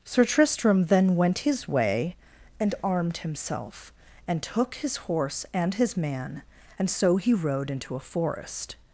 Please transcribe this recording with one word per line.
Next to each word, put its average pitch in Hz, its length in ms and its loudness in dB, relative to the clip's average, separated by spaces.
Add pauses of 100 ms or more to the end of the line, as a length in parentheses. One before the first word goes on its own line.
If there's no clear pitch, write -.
Sir - 200 2
Tristram 214 640 4
then 185 280 6
went 180 240 2
his 277 320 -2
way 123 480 0 (420)
and 208 240 0
armed 175 360 -2
himself, - 720 -10 (340)
and 165 140 -2
took - 340 -2
his - 220 -6
horse 156 560 -4
and 180 220 0
his 233 220 0
man, 135 460 -6 (360)
and 190 100 0
so 185 280 2
he 233 160 2
rode 143 380 -2
into 135 240 -8
a 131 60 -8
forest. - 760 -6 (160)